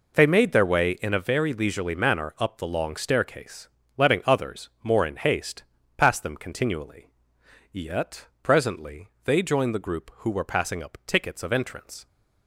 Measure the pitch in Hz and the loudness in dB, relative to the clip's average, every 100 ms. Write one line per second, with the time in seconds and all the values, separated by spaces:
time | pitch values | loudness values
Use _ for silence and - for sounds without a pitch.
0 | _ - 151 185 233 113 95 87 87 90 | _ 4 6 6 4 4 4 4 2 0
1 | 107 101 92 135 156 110 107 98 87 85 | -2 -2 0 -2 -2 -2 -2 -2 -4 0
2 | 127 90 76 - 110 - 87 85 78 78 | 0 0 -4 -4 -6 -4 -4 -2 -4 -6
3 | - 131 107 - - - - _ _ - | -2 0 0 -8 -16 -20 -20 _ _ 0
4 | 139 101 - 131 69 - - _ 110 113 | 2 2 4 2 2 -12 -20 _ 2 2
5 | 80 69 151 90 - - _ _ _ - | 2 0 0 0 -4 -14 _ _ _ 2
6 | 143 - 80 76 92 - 123 82 71 - | 2 4 -8 -10 -12 -4 -2 -2 -8 -18
7 | _ _ _ _ _ - _ 95 78 95 | _ _ _ _ _ -20 _ -10 -6 -6
8 | 165 - - _ - 151 120 87 76 73 | -6 -12 -20 _ 2 4 2 -6 -12 -16
9 | 98 _ - 147 190 143 127 110 92 82 | -20 _ 0 0 0 0 0 -2 -4 -6
10 | - - 113 98 85 98 85 90 73 - | -6 -6 -4 -2 -2 -2 -2 -6 -10 -16
11 | - - - - 87 123 127 - _ - | -2 -2 -2 -10 -4 -4 -4 -10 _ -20
12 | - _ _ _ | -20 _ _ _